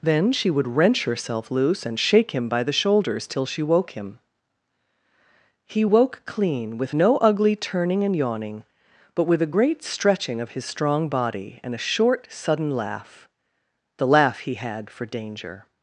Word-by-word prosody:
Then 160 +8 +3
she 225 -7 +1
would 140 -7 -1
wrench 190 +11 +4
herself 120 -2 -5
loose 135 +9 0
and 115 -1 -4
shake 220 - +4
him 125 -5 -3
by 120 +1 0
the 145 - -2
shoulders 200 +7 +1
till 135 -1 -3
she 155 +4 -5
woke 170 +4 +1
him. 100 -2 -12 1.5
He 215 0 0
woke 225 +5 +4
clean, 130 - -3
with 130 +3 -4
no 190 - +4
ugly 210 -2 +4
turning 185 -1 -2
and 200 -1 0
yawning, 110 -7 -4 0.5
but 170 - +1
with 170 0 +2
a 165 -2 -1
great 260 - +1
stretching 185 -12 0
of 120 0 -8
his 130 -2 -8
strong 150 +1 -1
body 115 -8 -4
and 125 -1 -8
a 115 - -5
short, 245 +3 +2
sudden 155 -3 -2
laugh, 105 -3 -8 0.7
the 130 - 0
laugh 145 -2 +5
he 130 -2 -6
had 110 -3 -9
for 120 - -10
danger. 110 -2 -11
150 Hz, 170 wpm, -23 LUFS, 120-200 Hz, 1.5 s, laugh